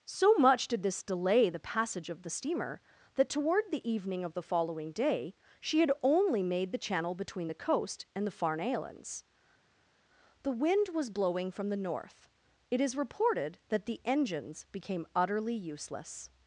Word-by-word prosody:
So 410 +3 +6
much 260 - +7
did 235 -4 -2
this 190 -2 -1
delay 190 +4 +4
the 170 -1 -7
passage 210 -3 -2
of 170 +1 -9
the 170 - -8
steamer 285 - -3 0.3
that 270 0 +4
toward 345 +8 +2
the 295 -7 -3
evening 190 -5 -2
of 175 -2 -6
the 180 - -4
following 165 -2 -2
day 255 - 0 0.2
she 310 - +1
had 325 -4 +6
only 295 - +4
made 180 +1 -1
the 250 - -1
channel 180 -5 -1
between 180 -3 -6
the 160 - -5
coast 320 - -1
and 200 +2 -2
the 205 - -3
Farne 160 -2 -1
Islands. 250 +8 -5 1.2
The 275 - -1
wind 355 - +3
was 305 -8 -2
blowing 185 -2 0
from 200 +2 -5
the 205 - -1
north. 185 -4 -6 0.4
It 250 +2 +1
is 275 -1 +1
reported 430 +11 0
that 215 -3 -1
the 230 - -5
engines 220 - -1
became 185 -4 -6
utterly 210 +6 +1
useless. 160 -9 -9
205 Hz, 170 wpm, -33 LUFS, 180-270 Hz, 1.2 s, much